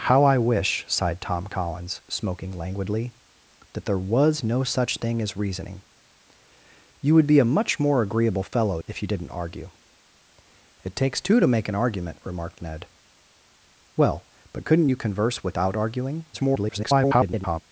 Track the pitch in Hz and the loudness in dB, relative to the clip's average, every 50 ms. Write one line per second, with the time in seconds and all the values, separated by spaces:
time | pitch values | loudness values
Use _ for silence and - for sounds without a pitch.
0 | - - 127 135 143 139 135 127 113 120 120 101 95 - - - - - - - | 4 4 4 6 6 6 6 4 4 2 2 2 2 0 -2 -4 -6 -6 -4 -2
1 | 95 87 85 87 - - 92 87 90 98 - 95 87 85 82 87 87 87 - - | 0 -2 -2 -4 -4 -4 -4 -4 -4 -4 -4 -4 -4 -4 -6 -8 -8 -10 -10 -12
2 | _ - - - - 98 90 - - 95 92 87 85 92 95 101 95 90 104 110 | _ -10 -8 -6 -4 -4 -4 -6 -8 -10 -8 -6 -6 -6 -4 -4 -2 -2 -2 -2
3 | 120 123 _ _ _ _ _ _ _ _ _ _ - _ - - - - 101 92 | -4 -6 _ _ _ _ _ _ _ _ _ _ -20 _ -12 -8 -2 -2 -2 0
4 | 95 98 110 127 143 156 151 - 123 110 117 127 135 - - 131 123 - - - | 0 0 2 4 4 4 2 0 -2 -2 0 0 -2 -2 0 -2 -2 -2 -2 -4
5 | - 117 117 117 110 104 - 101 104 98 92 90 85 - 92 92 - _ _ _ | -4 -2 -2 -2 -4 -4 -4 -4 -4 -4 -4 -6 -8 -10 -12 -14 -16 _ _ _
6 | _ _ _ _ _ _ _ _ _ _ _ _ _ - - - _ _ _ _ | _ _ _ _ _ _ _ _ _ _ _ _ _ -20 -20 -20 _ _ _ _
7 | - 143 160 160 151 143 151 143 123 117 135 190 233 - - - 147 147 147 127 | 0 4 6 6 6 6 6 6 6 4 2 0 0 -2 -2 0 2 2 2 2
8 | 110 98 110 113 117 113 92 95 95 - - 123 113 104 90 82 - - 104 - | 2 2 0 2 2 2 0 -2 -4 -2 -2 0 0 0 -2 -4 -6 -8 -8 -8
9 | 104 92 104 87 87 65 - 87 87 82 80 80 80 - _ _ _ _ _ _ | -4 -4 -4 -4 -4 -8 -8 -8 -8 -6 -8 -10 -12 -14 _ _ _ _ _ _
10 | _ _ _ _ _ _ _ - _ _ _ _ _ _ _ _ _ - - - | _ _ _ _ _ _ _ -20 _ _ _ _ _ _ _ _ _ -10 -2 0
11 | 131 135 - - - - 208 247 190 135 123 113 104 - 98 101 117 123 107 98 | -2 0 -2 -4 0 2 4 4 6 4 2 2 0 -2 -2 0 0 0 -2 -4
12 | 87 82 76 - _ 95 90 90 85 82 _ - 82 80 78 76 - - _ _ | -6 -6 -10 -10 _ -8 -6 -6 -6 -8 _ -10 -10 -10 -8 -10 -12 -16 _ _
13 | _ _ _ _ _ _ _ _ _ _ _ _ _ _ _ _ _ _ _ - | _ _ _ _ _ _ _ _ _ _ _ _ _ _ _ _ _ _ _ 2
14 | 151 110 76 90 - _ _ _ _ - - - - - 160 175 165 139 127 - | 2 2 2 -2 -10 _ _ _ _ -12 -12 -10 2 2 4 4 4 2 0 0
15 | - 110 95 101 107 120 120 - - 92 - 95 90 95 95 107 107 110 117 127 | -2 -2 0 0 0 0 0 -2 -6 -4 0 0 0 0 0 0 -2 -2 -2 -4
16 | 127 135 147 165 160 _ - - 139 135 135 135 - 107 - 104 104 - 143 135 | -4 -4 -6 -6 -8 _ -6 -2 0 0 2 0 0 -4 -2 -4 0 2 4 4
17 | 135 139 135 123 127 87 - 104 - - 82 80 _ _ | 4 4 4 4 2 2 -2 -4 -2 -2 -4 -4 _ _